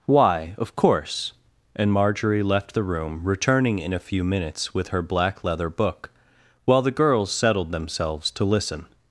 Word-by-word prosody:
"Why, 90 - +4
of - - -6
course," - - +1 0.4
and 105 -1 +2
Marjorie 105 +1 +2
left 100 0 0
the 110 - 0
room 80 -3 -5
returning 110 +5 +2
in 95 0 -5
a 90 - -2
few 95 +1 -4
minutes 90 -4 -3
with 95 -1 -2
her 90 -2 -2
black 90 +2 -1
leather 85 -2 -2
book, 80 - -3 0.5
while 130 +1 +6
the 135 +1 +1
girls 130 -8 +3
settled 100 -8 +1
themselves 80 -1 -3
to 105 - -2
listen. 105 0 -1
95 Hz, 165 wpm, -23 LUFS, 85-105 Hz, 0.5 s, while